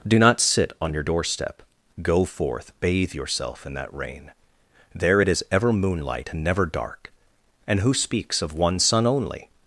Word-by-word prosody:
do 110 +1 +5
not 115 +1 +7
sit - - +4
on 80 -1 -3
your 75 0 -3
doorstep; 85 +2 -3 0.4
go 85 +2 +2
forth - - -6
bathe 90 0 0
yourself - - -5
in 70 - -11
that 65 - -9
rain! - - -11 0.6
There 100 +2 +4
it 100 - +4
is 90 - +2
ever 115 +5 +3
moonlight 85 - -3
and 80 -1 -7
never 90 +3 +1
dark; 80 - -8 0.6
and 100 -2 +1
who 130 +6 +3
speaks 135 - 0
of 75 - -5
one 85 +3 0
sun 115 +5 +5
only? 130 0 -2
95 Hz, 175 wpm, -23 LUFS, 80-110 Hz, 0.6 s, not